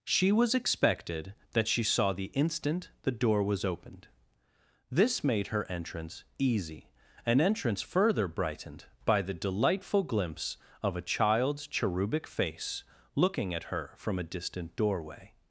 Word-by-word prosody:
She 185 +1 +4
was 235 +3 +5
expected; 95 - +1 0.2
that 115 -1 +2
she 115 +1 +3
saw 100 -2 +4
the 95 0 -6
instant 160 +3 0
the 135 - +1
door 110 -4 +2
was 100 -1 -1
opened. 90 -3 -5 0.8
This 205 - +3
made 110 -8 +1
her 105 -1 -2
entrance 85 -1 -7 0.2
easy 105 -13 -1 0.4
an 120 +3 +4
entrance 145 - +2
further 190 - +3
brightened 80 - -5 0.2
by 105 -2 +5
the 95 +1 -4
delightful 110 - +1
glimpse 100 - -2 0.2
of - - -1
a - - -3
child's 130 +7 +2
cherubic 100 - -1
face 405 -2 -3 0.3
looking 180 - +2
at 85 - -4
her - - -5
from - - -3
a 90 - -2
distant 85 0 -6
doorway. 90 -8 -2
110 Hz, 145 wpm, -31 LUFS, -, 0.8 s, was